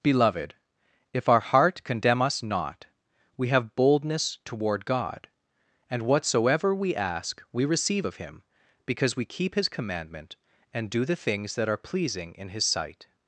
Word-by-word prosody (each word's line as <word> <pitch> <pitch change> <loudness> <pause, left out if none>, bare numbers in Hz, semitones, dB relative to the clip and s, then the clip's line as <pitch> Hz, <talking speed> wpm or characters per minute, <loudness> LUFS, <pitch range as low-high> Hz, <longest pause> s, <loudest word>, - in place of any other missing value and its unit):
"Beloved, 130 -5 +3 0.6
if 125 0 -1
our 115 -2 +8
heart 135 - +4
condemn 120 0 +2
us 135 +2 +1
not, 110 -4 -5 0.5
we 125 -1 -1
have 125 -5 +2
boldness 150 +4 +3
toward 110 -6 -3
God; 130 +2 -3 0.6
and 120 -2 -3
whatsoever 145 +5 +3
we 195 -2 -1
ask, 85 -1 -4
we 125 +3 0
receive 180 +6 +1
of - - -4
Him, - - -14 0.4
because 130 -1 0
we 120 - -2
keep 185 - -5
His 200 -2 +4
commandment, 80 -7 -8 0.4
and 115 -3 -5
do 120 +4 0
the 175 +3 -1
things 105 - -3
that 110 -2 0
are 105 - +1
pleasing 105 - -4
in 95 -1 -13
His 110 0 0
sight." - - -1
125 Hz, 160 wpm, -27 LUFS, 110-145 Hz, 0.6 s, our